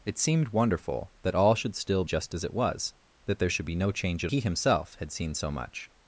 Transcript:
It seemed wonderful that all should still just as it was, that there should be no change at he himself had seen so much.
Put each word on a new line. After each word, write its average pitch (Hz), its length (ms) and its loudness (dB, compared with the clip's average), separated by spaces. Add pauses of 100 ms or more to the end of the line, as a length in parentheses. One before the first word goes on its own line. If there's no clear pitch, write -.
It 101 120 -4
seemed 156 320 2
wonderful 101 640 0 (100)
that 92 120 0
all 101 200 8
should 110 200 -2
still 95 300 0
just 80 300 -2
as 87 100 -4
it 87 100 -4
was, 110 400 -2 (320)
that 101 140 -2
there 90 100 2
should - 160 -4
be 82 100 -4
no 95 160 2
change 87 320 -2
at 85 80 -2
he 135 140 0
himself 90 580 0
had 80 140 -8
seen 80 220 -4
so 76 160 -4
much. - 400 -8 (160)